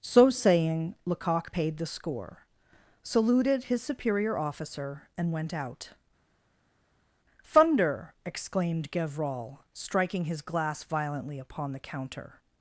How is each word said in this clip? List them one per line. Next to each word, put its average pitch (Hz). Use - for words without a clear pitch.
So 247
saying, 165
Lecoq 170
paid 160
the 165
score, -
saluted 247
his 247
superior 214
officer, 147
and 170
went 160
out. 139
"Thunder!" 214
exclaimed 165
Gevrol, 139
striking 185
his 156
glass 156
violently 147
upon 139
the 135
counter. -